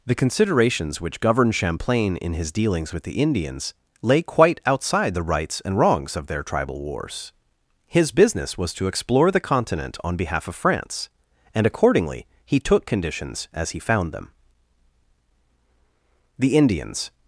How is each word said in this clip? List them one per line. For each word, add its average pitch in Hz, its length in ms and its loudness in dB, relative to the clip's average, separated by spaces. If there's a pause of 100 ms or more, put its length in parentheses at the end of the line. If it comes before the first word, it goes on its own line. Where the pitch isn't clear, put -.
The 123 100 0
considerations 123 840 2
which 82 200 -8
governed 113 340 4
Champlain 98 640 0
in 85 160 -4
his 80 180 -4
dealings 95 400 0
with 85 120 -8
the 92 180 -4
Indians 85 540 -2 (260)
lay 139 220 2
quite 160 420 2
outside 139 480 -2
the 87 80 -4
rights 78 420 -4
and 95 140 -2
wrongs 110 400 0
of 73 80 -6
their 73 160 -6
tribal 69 400 -6
wars. - 520 -10 (540)
His 165 240 2
business 175 460 2
was 90 160 -2
to 95 140 -4
explore 131 420 2
the 185 160 0
continent 90 580 -2
on 87 140 -2
behalf 85 300 -4
of 87 80 -10
France, - 540 -4 (440)
and 110 140 2
accordingly 104 580 2 (180)
he 139 160 0
took - 280 2
conditions 78 680 -4
as 82 180 -4
he 80 80 -8
found 92 320 0
them. - 180 -12 (2000)
The 131 180 2
Indians 82 540 2 (160)